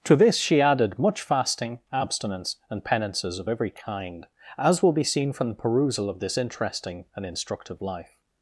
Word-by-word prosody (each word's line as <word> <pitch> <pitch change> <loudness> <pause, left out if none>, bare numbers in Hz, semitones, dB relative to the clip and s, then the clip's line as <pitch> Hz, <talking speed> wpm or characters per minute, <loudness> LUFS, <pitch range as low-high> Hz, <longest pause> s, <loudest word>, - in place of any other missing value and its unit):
To - - +9
this 225 +2 +7
she 150 -4 +5
added 130 -9 +4
much - - +2
fasting, 120 0 -1
abstinence, 105 -8 -2
and - - -7
penances 95 -4 -1
of 95 +4 -6
every 115 -3 -2
kind, 95 -5 -10 0.3
as 175 - +4
will 185 -2 +6
be 155 -1 +1
seen 140 -1 +1
from 130 -1 -3
the 110 -2 -9
perusal 120 -3 +1
of 95 -2 -7
this 95 +5 -2
interesting 105 -7 -5
and - - -7
instructive - - -7
life. - - -8
115 Hz, 180 wpm, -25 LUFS, 95-140 Hz, 0.3 s, To